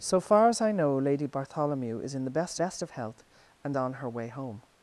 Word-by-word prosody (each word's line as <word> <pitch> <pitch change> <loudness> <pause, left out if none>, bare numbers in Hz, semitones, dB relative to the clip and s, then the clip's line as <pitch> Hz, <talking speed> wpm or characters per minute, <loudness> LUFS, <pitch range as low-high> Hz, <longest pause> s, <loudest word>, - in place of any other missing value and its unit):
"So 185 - +3
far 210 +5 +7
as 235 -1 0
I 220 -1 +4
know 150 -9 +2
Lady 140 +2 +1
Bartholomew 135 -3 -3
is 135 - -8
in 130 -1 -4
the 130 - -4
best 165 +4 -2
best 175 +2 -2
of 175 -2 -7
health 115 -2 -10 0.4
and 140 -1 -4
on 130 -1 -1
her 125 - -5
way 115 0 -7
home." 125 -4 -11
140 Hz, 235 wpm, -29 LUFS, 130-170 Hz, 0.4 s, far